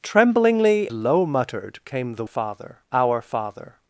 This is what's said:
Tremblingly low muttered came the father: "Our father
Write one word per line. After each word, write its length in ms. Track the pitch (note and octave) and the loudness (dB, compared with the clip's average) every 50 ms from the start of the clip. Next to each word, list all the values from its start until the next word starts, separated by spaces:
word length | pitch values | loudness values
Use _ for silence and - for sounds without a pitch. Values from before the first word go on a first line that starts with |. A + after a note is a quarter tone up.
| - | -14
Tremblingly 840 | - - G#3 A#3 A#3+ A3+ A#3 A3+ A3+ A3+ A3 A3 G#3+ G#3+ G#3 G#3 - | 4 4 4 6 6 4 4 4 4 4 4 4 4 4 2 0 -4
low 320 | A#2 A2 A2 B2 D3+ F3+ F#3 | -6 -2 0 2 2 2 2
muttered 580 | D#3 C#3 C3 B2 - - G#2 F#2+ G#2 - - _ | 0 0 -2 -2 -2 -6 -10 -10 -10 -16 -18 _
came 300 | - C#3 C3 B2+ B2 A#2 | -8 -8 -6 -6 -6 -8
the 100 | G#2 A2+ | -8 -10
father: 540 | G#2 - - A2 G#2+ G#2 _ - - - _ _ _ | -8 -6 -6 -6 -6 -8 _ -16 -18 -18 _ _ _
"Our 300 | - B2+ B2+ A#2+ A#2+ A#2 | 0 0 2 2 0 -2
father 540 | - _ - A2+ G#2+ G#2 - - - - - _ _ | -4 _ -6 -6 -6 -6 -10 -14 -18 -18 -20 _ _